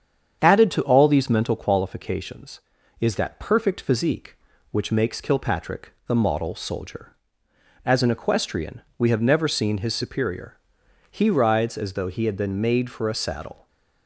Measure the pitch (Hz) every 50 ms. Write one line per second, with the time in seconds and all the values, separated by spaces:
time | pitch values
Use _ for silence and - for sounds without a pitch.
0 | _ _ _ _ _ _ _ _ 151 165 196 202 226 185 - - - - 127 135
1 | 147 147 147 139 127 - 117 110 110 - 113 - - - 98 95 95 - - -
2 | - - 95 90 - - - - - - - - _ _ _ _ _ _ _ _
3 | 113 113 101 - 90 - - _ - - 214 226 - 208 185 - - - 127 117
4 | 160 165 127 - _ - - _ _ _ _ _ _ _ - 104 101 - 113 110
5 | 110 120 - - - - 143 139 - - 95 82 - - - - - - _ _
6 | _ - 117 120 107 92 73 - 82 82 104 - - - - - - - - -
7 | - - _ _ _ _ _ _ _ _ _ _ _ _ _ _ _ 127 127 127
8 | 131 120 117 - - - 185 214 - - - 87 78 - - 113 _ _ _ _
9 | 120 117 120 110 113 123 147 160 165 143 - - 110 104 107 98 92 113 - -
10 | 123 - - 135 127 98 87 - - - _ _ _ _ _ _ _ _ _ _
11 | _ _ _ - 208 220 190 143 117 110 110 110 113 117 - - 107 98 95 101
12 | 92 92 92 110 113 110 101 95 101 101 95 98 110 117 120 127 123 120 - -
13 | 110 110 110 - - - 73 73 - - - - _ _ _ _ _ _ _ _
14 | _